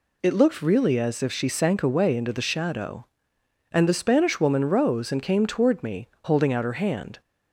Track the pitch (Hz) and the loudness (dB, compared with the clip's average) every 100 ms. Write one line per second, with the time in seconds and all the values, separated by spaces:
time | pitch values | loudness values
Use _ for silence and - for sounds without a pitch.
0 | _ _ 180 190 302 - 151 233 220 123 | _ _ -2 4 2 2 0 2 2 0
1 | 120 - 127 - 131 - 160 196 139 139 | 0 -2 -6 -4 -4 0 0 2 0 0
2 | 196 120 120 117 - 156 170 131 101 - | 0 0 -2 -4 -4 -4 -6 -6 -8 -12
3 | - _ _ _ _ _ _ 165 170 180 | -18 _ _ _ _ _ _ 2 2 2
4 | - 262 339 - 147 135 139 208 285 117 | 2 4 2 2 2 2 2 0 0 -2
5 | 117 139 - 196 214 - 247 208 117 95 | -4 -6 0 0 0 2 2 2 -4 -8
6 | 113 _ - 151 143 123 120 123 202 117 | -12 _ 0 2 2 0 -2 -2 -4 -4
7 | - - _ _ _ | -8 -16 _ _ _